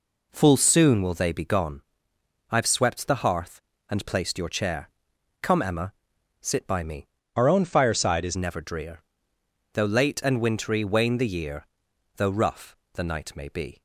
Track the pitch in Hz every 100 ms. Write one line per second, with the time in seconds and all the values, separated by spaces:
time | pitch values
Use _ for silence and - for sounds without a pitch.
0 | _ _ _ - 151 135 - 170 160 110
1 | 90 85 87 82 80 101 80 69 _ _
2 | _ _ _ _ _ 113 - - 120 -
3 | - 131 113 87 87 - _ _ _ 104
4 | - 98 85 - 85 - 95 76 - _
5 | _ _ _ _ - 180 95 85 92 _
6 | _ _ _ _ - 131 - 92 80 73
7 | - _ _ - 127 190 180 151 127 104
8 | 101 85 90 92 90 82 76 82 76 82
9 | _ _ _ _ _ _ _ - 104 110
10 | 143 - 139 127 113 110 - 110 101 110
11 | 117 120 123 87 76 71 _ _ _ _
12 | _ - 101 98 101 - - _ _ -
13 | 85 78 - - 71 87 67 -